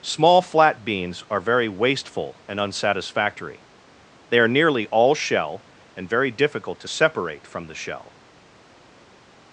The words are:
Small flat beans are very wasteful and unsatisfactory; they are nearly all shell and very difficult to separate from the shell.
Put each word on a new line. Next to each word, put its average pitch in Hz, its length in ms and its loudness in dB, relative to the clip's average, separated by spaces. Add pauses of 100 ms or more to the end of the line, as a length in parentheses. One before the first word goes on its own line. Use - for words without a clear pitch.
Small 175 380 4
flat 156 420 2
beans 92 460 -4
are 104 100 0
very 117 300 2
wasteful 101 800 -4
and 101 120 -8
unsatisfactory; 101 1080 -4 (640)
they 120 100 2
are 117 80 4
nearly 131 400 0
all 117 260 4
shell 92 540 -4 (280)
and 92 140 -12
very 123 220 0
difficult 107 480 -2
to - 100 -14
separate 90 580 -2
from - 220 -12
the 80 80 -16
shell. - 400 -12 (1400)